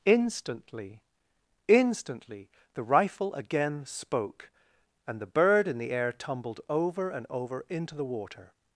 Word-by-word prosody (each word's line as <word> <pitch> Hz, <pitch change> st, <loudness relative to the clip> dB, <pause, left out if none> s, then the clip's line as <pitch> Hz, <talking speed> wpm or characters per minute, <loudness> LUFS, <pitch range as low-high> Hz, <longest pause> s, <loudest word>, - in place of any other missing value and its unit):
Instantly 120 Hz, -, +1 dB, 0.6 s
instantly 140 Hz, -, +3 dB, 0.2 s
the -, -, -7 dB
rifle 195 Hz, -, +3 dB
again 145 Hz, -2 st, -2 dB
spoke, -, -, -5 dB, 0.6 s
and 120 Hz, -2 st, -7 dB
the 105 Hz, -3 st, -10 dB
bird 195 Hz, -, +6 dB
in 130 Hz, -, -3 dB
the 115 Hz, 0 st, -6 dB
air 120 Hz, 0 st, 0 dB
tumbled 120 Hz, -2 st, -8 dB
over 175 Hz, +5 st, -1 dB
and -, -, -8 dB
over 130 Hz, 0 st, -6 dB
into 165 Hz, -2 st, -6 dB
the 145 Hz, -1 st, -5 dB
water. 115 Hz, -7 st, -9 dB
140 Hz, 130 wpm, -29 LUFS, 120-185 Hz, 0.6 s, bird